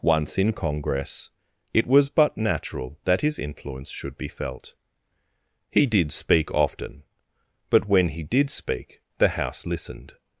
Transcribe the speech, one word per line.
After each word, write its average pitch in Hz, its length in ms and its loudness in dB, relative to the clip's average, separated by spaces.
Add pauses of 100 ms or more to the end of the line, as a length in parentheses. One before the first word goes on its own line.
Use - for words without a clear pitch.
Once 78 360 2
in 101 140 2
Congress, 73 760 -4 (440)
it 113 120 2
was 139 240 4
but - 260 2
natural 78 680 -4
that 92 160 2
his 147 160 -2
influence 67 520 -8
should - 280 -8
be 73 100 -6
felt. 67 460 -8 (960)
He 208 160 4
did 98 260 2
speak - 400 0
often, 69 520 -2 (680)
but 110 180 4
when 92 220 4
he 78 140 -6
did 135 260 0
speak - 520 -6 (180)
the 98 100 4
House - 360 -4
listened. 67 500 -6 (240)